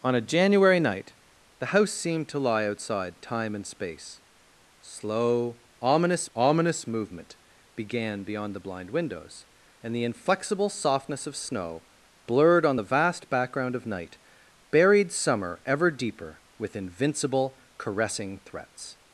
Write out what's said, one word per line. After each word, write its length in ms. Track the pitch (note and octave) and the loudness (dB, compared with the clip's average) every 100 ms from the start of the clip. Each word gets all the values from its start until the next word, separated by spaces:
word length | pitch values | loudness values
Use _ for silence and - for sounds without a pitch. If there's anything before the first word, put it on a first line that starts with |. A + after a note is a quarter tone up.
On 120 | C3 | 2
a 60 | B2 | 0
January 580 | A2+ D#3+ G3 G3+ F#3+ F3+ | 0 2 4 6 6 6
night 340 | C#3 F#2+ - - _ _ _ _ | 2 -2 -8 -20 _ _ _ _
the 180 | B2+ G3 | 2 2
house 140 | G#3 | 2
seemed 360 | - E3+ D#3+ D3 | 0 -4 -4 -4
to 100 | D3 | -2
lie 260 | C3 A2 | 0 2
outside 560 | G#2+ G#2 - G#2 F#2 E2+ | 0 -4 -4 -4 -4 -10
time 320 | - A#2 A2 | -8 -4 -4
and 140 | G#2 F#2+ | -6 -10
space; 520 | - F2+ D#2 - - _ _ _ _ _ _ | -10 -10 -10 -16 -20 _ _ _ _ _ _
slow, 800 | - - G#2+ A2 A#2+ A#2+ A#2+ A#2+ _ _ | -20 -12 -4 0 2 0 -2 -8 _ _
ominous 520 | A#2+ D3+ F3 F3 - | 4 4 4 0 -4
ominous 540 | A2+ C3 E3 E3+ D#3+ - | 2 4 4 2 -2 -4
movement 500 | A2+ G2 F2 - - _ _ _ | -6 -6 -10 -16 -20 _ _ _
began 480 | - G#2 A#2+ A2 G2+ | -12 -6 -4 -4 -6
beyond 320 | G2 G#2 G#2 | -6 -6 -6
the 100 | G2 | -8
blind 240 | G2 F#2 F2+ | -10 -12 -6
windows, 560 | C#3+ D#3+ F2 D#2 - - _ _ _ | -4 -4 -8 -14 -20 -20 _ _ _
and 120 | A#2 | -6
the 80 | A#2+ | -2
inflexible 680 | A#2+ A#2 - G3 - F#3+ G3+ | -2 -2 0 0 0 -2 -2
softness 560 | - D3+ C3+ - C#3 D3+ | 0 0 0 -2 -8 -8
of 80 | |
snow, 480 | C#3 - A2+ E2+ E2 _ _ _ _ | -10 -6 -6 -6 -10 _ _ _ _
blurred 400 | - B2 D#3+ F3 | 0 4 6 6
on 120 | D#3+ | 4
the 140 | B2+ G2 | 0 0
vast 400 | C3+ E3+ - - | 2 2 -2 -4
background 460 | B2+ B2+ C#3 B2+ | -2 -2 -4 -4
of 100 | B2 | -4
night, 320 | A#2+ F#2+ E2 - _ _ _ _ _ | -6 -8 -8 -16 _ _ _ _ _
buried 400 | D3+ F#3 G#3 F#3 | 4 6 6 4
summer 480 | - - A2+ F2+ F2 | -2 0 0 -2 -8
ever 260 | - C#3+ F3 | -4 0 0
deeper 480 | C3+ A#2+ - D#2+ D2+ _ _ | 0 -6 -6 -16 -16 _ _
with 200 | G#2+ G#2+ | -8 -6
invincible, 800 | F#2 F2+ C#3+ D3 C#3+ C3 C3 - _ - | -10 -2 -2 0 0 0 -2 -6 _ -10
caressing 640 | - G2+ A2 - G2 F#2+ | -6 -2 -2 -4 -8 -12
threats. 520 | - E2 - - - - _ | -14 -16 -16 -18 -18 -20 _